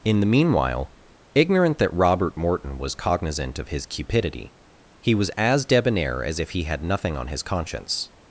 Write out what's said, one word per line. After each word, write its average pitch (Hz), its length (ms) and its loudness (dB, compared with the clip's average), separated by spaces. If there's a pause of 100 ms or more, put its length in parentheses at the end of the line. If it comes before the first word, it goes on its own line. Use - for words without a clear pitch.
In 107 160 4
the 101 60 4
meanwhile, 95 680 2 (420)
ignorant 175 440 4
that 101 140 2
Robert 90 440 2
Morton 82 400 -2
was 67 180 -6
cognizant 78 640 -2
of - 100 -10
his 71 160 -6
cupidity, - 680 -4 (440)
he 117 160 4
was 101 160 0
as 127 340 0
debonair 92 580 2
as 78 160 -4
if 80 120 -4
he 90 120 -2
had 76 200 -4
nothing 85 340 -2
on 64 100 -6
his 69 140 -6
conscience. - 680 -6 (200)